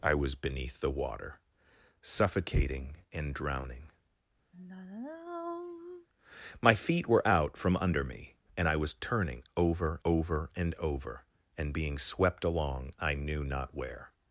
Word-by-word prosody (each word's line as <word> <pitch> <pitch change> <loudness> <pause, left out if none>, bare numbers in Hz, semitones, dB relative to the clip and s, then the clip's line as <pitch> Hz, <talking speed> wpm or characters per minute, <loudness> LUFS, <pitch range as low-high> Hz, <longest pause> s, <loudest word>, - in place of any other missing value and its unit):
I 75 +1 +5
was 70 -2 0
beneath 65 -2 -6
the - - 0
water, - - -6 0.6
suffocating 65 +3 +2 0.2
and 75 -3 -5
drowning. 65 0 -5 2.7
My - - +9
feet 170 +1 0
were 115 -2 +5
out 90 -9 +4
from 90 0 +2
under 85 -7 +1
me, 65 -1 -12 0.2
and 85 -3 +3
I 80 - +3
was 75 0 +4
turning - - -2
over 85 -1 +1
over 80 -1 +1
and 85 -2 -2
over 70 -4 -5 0.3
and 75 -3 -4
being 75 -3 -3
swept 90 +4 +4
along 70 -6 -2
I 75 -2 +1
knew 75 +1 -4
not 65 -1 -5
where. - - -9
75 Hz, 130 wpm, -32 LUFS, 70-85 Hz, 2.7 s, My